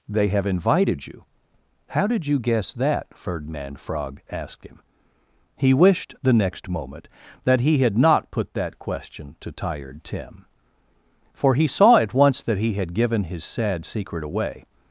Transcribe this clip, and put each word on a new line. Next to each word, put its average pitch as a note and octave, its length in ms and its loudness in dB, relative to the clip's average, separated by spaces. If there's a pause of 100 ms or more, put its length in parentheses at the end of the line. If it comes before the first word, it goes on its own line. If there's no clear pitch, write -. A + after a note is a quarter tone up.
"They G#2 200 2
have G2 180 0
invited G#2 580 0
you." - 200 -18 (640)
"How E3+ 180 0
did G#3 180 -2
you C#3+ 140 0
guess A2+ 340 -2
that?" B2+ 420 -4
Ferdinand D2+ 640 -8
Frog C#2+ 500 -6
asked D#2+ 360 -10
him. - 160 -20 (760)
He C3 180 4
wished, F3 500 4
the B2+ 100 4
next G2+ 340 0
moment, D2 400 -8 (360)
that B2+ 180 4
he D3 180 2
had A#2 180 2
not C#3+ 340 4
put - 240 -6
that F2 240 -6
question D#2 640 -8
to - 100 -8
Tired D2 520 -8
Tim. F#2 420 -10 (880)
For C3+ 200 2
he D3 140 2
saw G#3+ 300 6
at A2+ 160 0
once C#3 280 4
that G#2+ 160 -2
he G#2+ 160 0
had F#2 220 -4
given A2 300 0
his E2 180 -8
sad G2 420 -4
secret F#2+ 380 -6
away. E2 420 -6 (240)